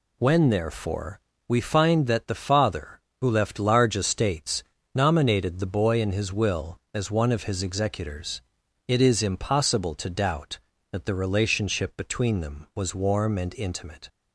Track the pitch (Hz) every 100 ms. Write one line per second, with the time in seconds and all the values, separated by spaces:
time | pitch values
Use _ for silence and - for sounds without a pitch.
0 | _ _ 123 170 147 98 80 - 82 80
1 | 78 - _ _ - 120 - 156 160 165
2 | 127 117 - - - 143 123 85 - -
3 | _ _ 127 110 101 - 104 117 120 101
4 | 87 - 110 80 - - _ _ _ 127
5 | 147 165 131 101 90 90 95 104 110 117
6 | 107 95 98 98 110 85 78 85 _ 107
7 | 95 104 120 113 - 92 95 95 107 -
8 | 78 73 - - _ _ _ _ - 123
9 | 131 107 107 92 - 143 143 113 87 87
10 | 98 87 98 78 - - _ _ _ 95
11 | - 95 95 101 110 - 101 - 90 -
12 | - - 120 101 76 73 - - 95 95
13 | 98 101 110 101 90 90 98 87 82 -
14 | - _ _